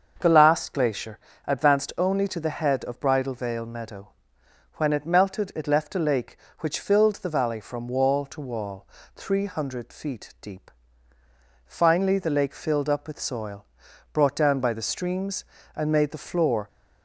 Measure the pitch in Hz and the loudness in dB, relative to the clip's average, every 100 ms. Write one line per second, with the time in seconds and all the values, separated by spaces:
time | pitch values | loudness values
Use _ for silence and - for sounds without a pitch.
0 | _ - 170 165 156 165 - - 123 107 | _ -2 4 8 8 6 -2 0 0 0
1 | 113 104 _ - - 135 151 139 - - | -10 -14 _ -14 -6 2 4 2 -2 -2
2 | 185 196 196 170 151 - 156 135 - 120 | 0 0 -2 -2 -6 -2 0 0 -4 -4
3 | 139 135 131 123 123 117 117 117 113 101 | 0 0 0 -4 -4 -4 -6 -10 -10 -12
4 | 101 _ _ _ _ _ _ - 151 147 | -16 _ _ _ _ _ _ -2 0 0
5 | 160 175 190 - 202 - 147 147 - 185 | 4 4 4 0 -4 -4 0 0 0 -2
6 | 151 135 - - - _ 156 - - 202 | 2 0 -2 -20 -20 _ -6 -6 0 4
7 | 214 208 175 147 120 113 - 120 120 127 | 4 2 -4 -2 -2 -4 -6 -8 -4 0
8 | 135 139 139 - 135 117 101 98 - - | 2 2 -4 -10 -6 -6 -6 -8 -16 -20
9 | - - - 196 196 - 139 123 117 - | -20 -18 -2 -2 -2 -4 -6 -6 -10 -10
10 | 151 120 - - 107 92 - _ _ _ | -8 -8 -12 -16 -14 -14 -16 _ _ _
11 | _ _ _ _ _ _ _ - 170 175 | _ _ _ _ _ _ _ 2 4 4
12 | 190 196 170 147 139 - - 147 143 147 | 2 0 2 0 0 -4 -2 0 0 -2
13 | - - - 120 107 101 _ _ - - | -4 -10 -6 -6 -6 -10 _ _ -20 -20
14 | _ - 143 - 147 139 123 113 - - | _ 2 2 4 2 2 0 -2 -6 -6
15 | 180 185 196 - - - - - 151 156 | -4 -4 -4 -8 -12 -20 -14 -4 0 2
16 | 151 151 - 175 156 113 101 _ _ _ | 0 -4 -6 0 2 0 -4 _ _ _